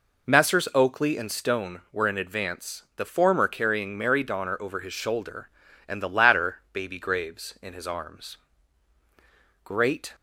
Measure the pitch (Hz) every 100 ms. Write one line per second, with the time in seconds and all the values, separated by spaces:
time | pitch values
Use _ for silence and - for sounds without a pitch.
0 | _ _ - 139 156 185 - 135 131 -
1 | 151 147 110 - - 120 92 90 _ 104
2 | 107 98 90 107 95 87 - - _ -
3 | 104 - 180 180 101 - 113 107 98 101
4 | 117 139 127 98 92 104 101 92 92 -
5 | 113 117 98 110 - _ _ - - 101
6 | 95 98 120 95 87 - _ 98 92 90
7 | 95 92 82 85 - - 95 90 87 85
8 | 82 82 - - _ _ _ _ _ _
9 | _ _ _ _ _ _ - 101 120 160
10 | - -